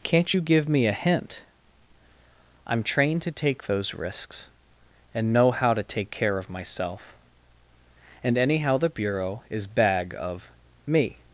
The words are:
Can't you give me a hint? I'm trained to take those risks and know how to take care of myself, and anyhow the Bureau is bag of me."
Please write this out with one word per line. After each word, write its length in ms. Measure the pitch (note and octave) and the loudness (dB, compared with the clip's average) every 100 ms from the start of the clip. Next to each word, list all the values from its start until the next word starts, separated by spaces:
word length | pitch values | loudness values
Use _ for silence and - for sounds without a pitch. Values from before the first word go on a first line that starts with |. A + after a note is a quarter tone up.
Can't 320 | - E3 E3+ | 4 2 4
you 80 | F#3 | 0
give 280 | D#3+ D#3+ D3 | 4 2 4
me 180 | D3 A2+ | 2 2
a 60 | |
hint? 500 | G2 F3 F3 - - - _ _ _ _ - _ _ _ _ _ _ - | 2 0 0 -2 -18 -20 _ _ _ _ -20 _ _ _ _ _ _ -4
I'm 160 | A#2 | -2
trained 400 | G#2 - C#3+ E3 | 0 0 2 0
to 80 | E3 | -4
take 360 | D3 D3 C3 - | -2 -2 -2 -2
those 280 | G2+ G2 | -2 -2
risks 540 | E2 E2+ - - - - _ _ _ - _ _ | -6 -8 -8 -12 -14 -18 _ _ _ -20 _ _
and 180 | A#2 A2+ | -4 2
know 180 | A#2+ B2 | 6 4
how 220 | A#2+ B2 | 4 0
to 80 | G#2+ | 0
take 300 | G2+ A2+ G2+ | -2 -6 -6
care 260 | - A2 F#2+ | -2 -2 -2
of 100 | F#2 | -6
myself, 680 | F#2 F2+ - F2+ F#2+ - - _ _ _ _ _ _ _ _ - - | -8 -8 -6 -6 -8 -16 -20 _ _ _ _ _ _ _ _ -20 -6
and 140 | B2+ A#2+ | 0 2
anyhow 400 | C3 D#3 D3 C3+ | 2 2 0 0
the 120 | E3 | 0
Bureau 540 | C3+ G#2 G2 F#2 G#2+ - | -2 -2 -2 -4 -6 -8
is 180 | A2 G2 | -8 -2
bag 480 | A2+ G#2+ F#2 F2+ G#1 | 2 4 2 -4 -8
of 320 | F2+ F2+ - - _ _ - | -8 -8 -12 -20 _ _ -2
me." 320 | D#3 B2 - - | 0 0 -6 -20